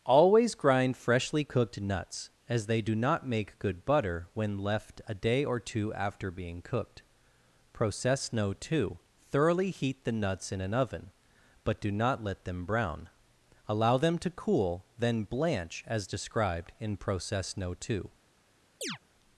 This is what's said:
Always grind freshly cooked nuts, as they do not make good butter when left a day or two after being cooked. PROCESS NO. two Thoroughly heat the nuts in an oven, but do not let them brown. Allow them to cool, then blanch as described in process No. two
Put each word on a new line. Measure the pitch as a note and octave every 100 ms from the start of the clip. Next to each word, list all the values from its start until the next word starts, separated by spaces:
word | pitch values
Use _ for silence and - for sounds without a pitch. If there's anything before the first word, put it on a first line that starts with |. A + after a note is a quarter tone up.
Always | - C3+ F3+ A3 A#3+
grind | - C#3+ C3 B2+ B2
freshly | - B2 - D#3
cooked | D3 B2+ A2+ -
nuts, | G2+ F#2 F2 - - _ -
as | A#2+ G#2
they | A2+
do | G#2+ A2
not | B2+ E3+ C3
make | A2+ G#2 -
good | G#2 F2+
butter | - D3 G2+ E2+ F2
when | - G#2 G2+
left | G2+ G#2+ - - -
a |
day | G2+ A2+ B2+
or | C3+ A#2+
two | - A2+ G#2+
after | F#2+ G2+ - G2
being | F2+ F2 F2
cooked. | - A#2 - - _ _ _ _ _ _ _
PROCESS | - A2 - B2+ C3+ -
NO. | A2+ G2+
two | G2 - D#3+ F2+ F2 _ _ -
Thoroughly | C#3+ D#3+ F3 G3
heat | - C3+ C3+
the | -
nuts | A2+ G2+ F#2+ -
in | F#2+
an | F#2+
oven, | A#2 B2+ - F#2+ _ _ _ _ _
but | - G#2+
do | G#2+
not | G2+ A#2 C3
let | G#2 F#2 -
them | F2+ F2
brown. | A2 G2 D#2 D#2+ _ _ _ _ _ -
Allow | G#2+ A2+ B2+
them | E3 E3+
to | F#3
cool, | - - F3 F#2 F2 - -
then | A#2+ A#2
blanch | G2+ A#2+ E3 A#2 E2 - -
as | A2+ F#2+
described | G2+ - A#2 G2+ E2+ E2+ -
in | A2 G2+
process | - F#2+ - G2 F#2 -
No. | F2+
two | F2+ - G#2 - _ _ _ _ _ _ _ D4 F3 _ _ _